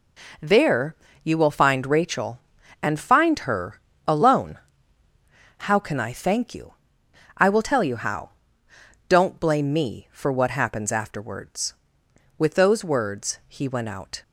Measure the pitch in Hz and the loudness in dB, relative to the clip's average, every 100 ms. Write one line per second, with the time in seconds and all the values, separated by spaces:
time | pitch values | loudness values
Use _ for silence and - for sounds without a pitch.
0 | _ - - - 151 214 302 123 147 - | _ -20 -20 -16 4 4 6 2 -2 -10
1 | _ _ 160 160 151 - 143 131 131 151 | _ _ -2 2 2 4 4 4 2 0
2 | 175 - 107 123 _ _ - - 151 151 | 0 -6 -8 -10 _ _ -20 -6 -4 -4
3 | - 262 330 294 - 104 87 - _ _ | 2 4 4 0 -2 -4 -4 -12 _ _
4 | - 151 240 226 85 - _ _ _ _ | -2 4 4 4 -2 -14 _ _ _ _
5 | _ _ _ _ _ _ - 202 - 143 | _ _ _ _ _ _ 0 0 0 -6
6 | 113 123 180 220 233 - - _ _ _ | -6 -4 -2 -2 -4 -12 -16 _ _ _
7 | _ _ - - 190 214 - 269 160 117 | _ _ -20 0 2 2 0 0 0 -4
8 | 104 95 - _ _ _ _ - - _ | -6 -8 -12 _ _ _ _ -20 -20 _
9 | _ 180 180 - 165 151 143 156 127 95 | _ 4 4 -2 -2 0 0 -2 -2 -8
10 | _ - 143 127 123 127 120 110 104 113 | _ -6 -4 0 -2 -2 -4 -4 -4 -4
11 | 107 107 101 95 - - - _ _ _ | -6 -12 -12 -14 -12 -8 -8 _ _ _
12 | _ _ _ _ 156 - 190 220 180 135 | _ _ _ _ -2 2 2 2 0 -2
13 | 104 101 - - _ - 139 127 113 95 | -2 -6 -10 -10 _ -8 -6 -6 -8 -10
14 | - - _ | -12 -16 _